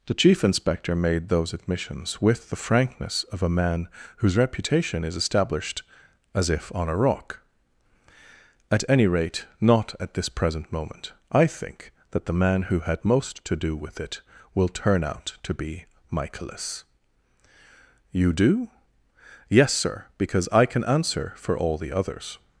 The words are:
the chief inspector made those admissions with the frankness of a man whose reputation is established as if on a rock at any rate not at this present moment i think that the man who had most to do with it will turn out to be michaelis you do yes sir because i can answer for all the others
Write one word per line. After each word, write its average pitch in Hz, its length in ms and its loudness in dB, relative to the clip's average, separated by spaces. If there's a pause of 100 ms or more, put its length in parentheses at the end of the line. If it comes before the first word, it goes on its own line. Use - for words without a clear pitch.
the - 80 -4
chief - 280 6
inspector 87 520 0
made 85 340 0
those 82 240 0
admissions - 640 -8
with 110 300 2
the - 60 -4
frankness - 720 -2
of 92 180 -4
a 87 60 2
man 85 380 0 (300)
whose 95 180 2
reputation 123 720 0
is 82 100 -6
established - 680 -2 (500)
as 87 160 0
if 80 240 -2
on 85 160 -2
a 80 80 -2
rock - 440 0 (1300)
at 107 180 2
any 131 160 6
rate 85 400 0 (140)
not 110 400 4
at - 160 -8
this 92 120 -4
present 80 460 -2
moment - 400 -10 (180)
i 151 140 6
think - 460 -8 (200)
that - 140 -2
the 85 80 -2
man 92 300 2
who 87 160 0
had 82 260 -4
most 123 400 0
to 87 100 -2
do 78 200 -2
with 76 240 -12
it - 220 -10 (340)
will 92 140 4
turn 95 340 2
out - 400 -8
to - 100 -4
be 80 320 -8 (240)
michaelis - 720 -8 (1300)
you 90 220 2
do 165 360 2 (800)
yes 127 220 6
sir - 340 -4 (120)
because 92 340 0
i 113 140 6
can 127 200 -4
answer 143 520 -2
for - 180 -2
all 80 220 -2
the 78 140 -8
others - 480 -6 (220)